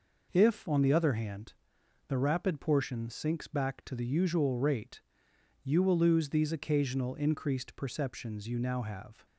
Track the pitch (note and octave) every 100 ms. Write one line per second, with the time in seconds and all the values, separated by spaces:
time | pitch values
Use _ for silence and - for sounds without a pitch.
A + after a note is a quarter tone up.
0 | _ _ _ F3 A3+ - - C#3+ C3+ D#3
1 | D#3+ A2 G#2+ G2+ A2 _ _ _ _ _
2 | _ C3 C#3 F3 G3 D#3 - C#3+ B2+ A#2
3 | A#2 - D3+ E3 - D3 C3+ - - A#2+
4 | A#2+ D3+ F#3 E3+ C#3 B2 C#3+ B2 - -
5 | _ _ _ _ _ _ C3 D#3+ F#3+ F3
6 | E3+ E3 D3 D#3 D3+ D#3+ - D3 C3+ C3
7 | B2+ C#3 C#3+ D3+ D3 C3 - - C3 -
8 | C3+ - A#2 G#2+ G#2 A#2+ B2 B2+ A2 G2
9 | G2 - _